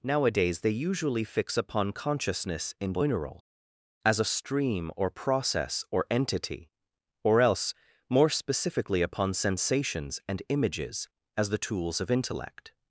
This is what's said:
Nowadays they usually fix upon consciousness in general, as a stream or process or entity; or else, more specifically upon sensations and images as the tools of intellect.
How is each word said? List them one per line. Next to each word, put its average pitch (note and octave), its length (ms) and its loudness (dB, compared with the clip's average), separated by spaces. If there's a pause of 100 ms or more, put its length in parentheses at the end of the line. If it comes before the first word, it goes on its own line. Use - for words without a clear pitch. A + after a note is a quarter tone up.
Nowadays A2+ 580 2
they A2 80 2
usually C3+ 540 -2
fix - 340 -2
upon G#2 360 0
consciousness G2+ 840 -4
in F#2+ 140 -2
general, F2+ 460 -2 (640)
as A2 160 4
a G#2+ 60 2
stream A#2+ 720 -2
or F#2 160 0
process - 800 -2
or F#2 180 2
entity; A#2 600 -2 (540)
or A2 160 6
else, A#2+ 340 4 (360)
more C#3+ 200 6
specifically B2 720 0
upon F#2+ 320 0
sensations F#2 920 -2
and F#2+ 220 -6
images G#2 580 -2 (300)
as G#2+ 120 0
the G#2 80 0
tools E2+ 440 -2
of F2+ 100 -4
intellect. G2+ 640 -4 (160)